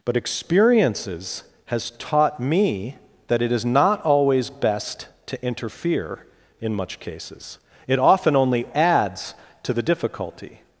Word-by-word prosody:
But 120 0 0
experiences 165 - +1 0.2
has 115 0 -4
taught 150 +4 0
me 135 - 0 0.3
that 120 -1 +1
it 120 0 0
is 120 -1 -1
not 160 +12 +3
always 140 -4 +3
best 110 -7 -3 0.2
to - - -8
interfere 125 +7 -4 0.3
in 110 -1 -4
much 95 -4 -6
cases. - - -12 0.3
It 130 +1 +2
often 170 +2 +5
only 125 -3 +2
adds 150 - +1 0.3
to - - -2
the - - -2
difficulty." - - -4
130 Hz, 130 wpm, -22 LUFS, 115-150 Hz, 0.3 s, often